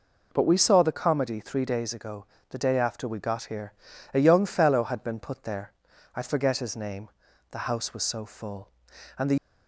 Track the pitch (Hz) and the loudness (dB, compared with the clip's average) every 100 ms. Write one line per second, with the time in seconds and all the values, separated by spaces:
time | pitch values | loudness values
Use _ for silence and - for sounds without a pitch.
0 | _ _ _ - 131 185 - 190 160 - | _ _ _ 0 2 2 6 6 6 2
1 | 170 151 120 110 - 135 127 120 117 117 | 0 0 -2 -4 -4 -4 -2 -2 -4 -8
2 | 110 104 - _ _ 127 131 131 120 - | -10 -12 -14 _ _ -2 0 2 0 -2
3 | 120 110 113 113 - 107 104 _ - - | -6 -4 -4 -4 -4 -8 -8 _ -20 -20
4 | - 139 147 180 202 - 156 131 113 120 | -4 4 6 6 4 4 4 4 0 -4
5 | 120 110 - 131 - 101 101 _ _ - | -6 -8 -8 -10 -6 -8 -8 _ _ -20
6 | _ - 123 139 135 123 120 113 104 98 | _ -10 -4 0 0 0 -6 -6 -8 -8
7 | 107 _ _ _ _ - - 117 - 107 | -12 _ _ _ _ -10 -4 -4 -6 -6
8 | - 113 107 - 107 98 98 _ _ - | -6 -6 -10 -12 -10 -10 -14 _ _ -20
9 | - - 139 139 _ _ | -20 -4 0 0 _ _